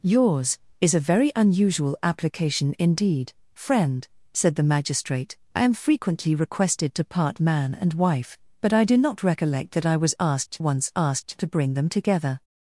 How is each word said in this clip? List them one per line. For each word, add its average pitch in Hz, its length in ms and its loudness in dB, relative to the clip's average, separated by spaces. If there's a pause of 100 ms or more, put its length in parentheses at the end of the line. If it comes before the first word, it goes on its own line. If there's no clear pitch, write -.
"Yours 180 540 2 (220)
is 175 160 2
a 170 40 4
very 202 360 2
unusual 185 640 2
application, 156 800 -2
indeed, 170 540 0 (200)
friend," 151 540 -2 (260)
said 160 220 0
the 151 80 0
magistrate; 143 760 -2 (180)
"I - 80 2
am 247 120 2
frequently 175 580 -2
requested 160 640 -2
to 165 80 -2
part 151 360 -2
man 151 400 0
and 175 140 -2
wife, 160 460 -2 (220)
but 214 120 0
I 220 100 4
do 247 140 4
not 262 240 0
recollect 156 520 -2
that 160 120 -2
I 160 120 2
was 160 200 0
asked 151 460 -2
once 143 360 -2
asked 143 460 -4
to 185 80 -2
bring 139 280 0
them 143 140 0
together." 156 520 -2 (220)